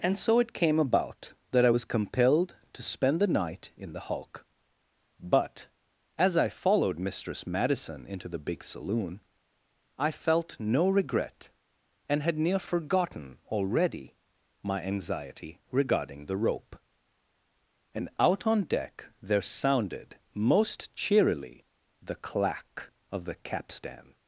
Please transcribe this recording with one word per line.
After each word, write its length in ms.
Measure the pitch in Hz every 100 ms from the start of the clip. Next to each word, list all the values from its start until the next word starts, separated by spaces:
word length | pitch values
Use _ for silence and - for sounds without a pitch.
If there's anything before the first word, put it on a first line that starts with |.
And 140 | 185 196
so 220 | - 233
it 140 | 240
came 260 | - 165 156
about 540 | 139 95 73 - - - _
that 140 | 123
I 60 | 123
was 160 | 120
compelled 720 | - 113 101 - 123 156 180 - _
to 100 | -
spend 380 | - - 131 165
the 60 | 196
night 460 | 127 85 90 - -
in 160 | 92
the 140 | 82 -
hulk; 400 | 78 - - _ _ _ _ _ _ _ _
but, 480 | 87 135 - - - _ _ _ _ -
as 200 | 185 165
I 120 | 113
followed 520 | - 180 202 104 82
Mistress 440 | 95 - - 82
Madison 640 | - 90 127 143 - 76 60
into 220 | 95 -
the 160 | 82
big 180 | 76 85
saloon, 560 | - - 76 117 90 95 _ _ _ _ _ _ _ -
I 160 | 147
felt 420 | - - 160 165 -
no 280 | 107 127 185
regret, 640 | 196 143 113 69 _ - _ _ _ _ _ -
and 140 | 147
had 160 | 147 156
near 220 | 160 190
forgotten 760 | - 175 151 185 175 - 69 64 _
already 680 | 107 98 123 175 80 65 _ _ _ _ _
my 180 | 101 98
anxiety 760 | 87 101 90 82 71 - 78 80 _
regarding 540 | 127 135 92 71 71 73
the 100 | 98
rope. 420 | 110 73 _ - _ _ _ _ _ _ _ _ _ _ _
And 160 | - 90 -
out 260 | 135 196 220
on 220 | 220 175
deck 380 | 80 65 - - _
there 220 | 98 104
sounded 720 | - - 139 135 98 67 55 - _
most 600 | 107 113 175 220 - -
cheerily 680 | - - 208 143 76 65 60 _ _ _ _
the 140 | -
clack 760 | 92 - 104 98 76 - - - _ _
of 140 | 95
the 100 | 87
capstan. 800 | 80 - 85 - - 64 62 - _